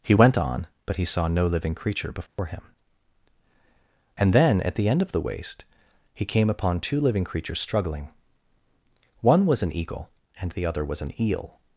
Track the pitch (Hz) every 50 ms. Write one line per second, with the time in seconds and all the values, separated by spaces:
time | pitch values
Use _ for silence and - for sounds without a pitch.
0 | _ - 104 101 117 127 127 101 80 65 62 62 85 - _ _ _ - 95 -
1 | 90 - - 90 82 82 82 87 90 87 85 82 80 82 80 - - 110 101 -
2 | - 78 - - - _ _ - 95 - - - - - _ _ _ _ _ _
3 | _ _ _ _ _ _ _ _ _ _ _ _ _ _ _ _ _ _ _ _
4 | _ _ _ - 104 95 92 127 165 156 107 92 - 90 - - 104 104 123 175
5 | 190 - - 85 76 58 50 - - - - - - _ _ _ _ _ _ _
6 | _ _ _ - 104 - - 110 110 107 104 - - 90 87 85 - - 135 147
7 | 147 131 104 98 90 - - 82 - - 82 - - - - 107 92 82 76 73
8 | 73 73 _ _ _ _ _ _ _ _ _ _ _ _ _ _ _ _ _ _
9 | _ _ _ _ - 113 147 180 202 180 139 - 101 85 73 82 82 - - -
10 | - _ _ _ _ _ _ - 92 85 - - 87 82 78 76 76 71 76 -
11 | - 69 - - 113 107 98 50 - - - _ _ _ _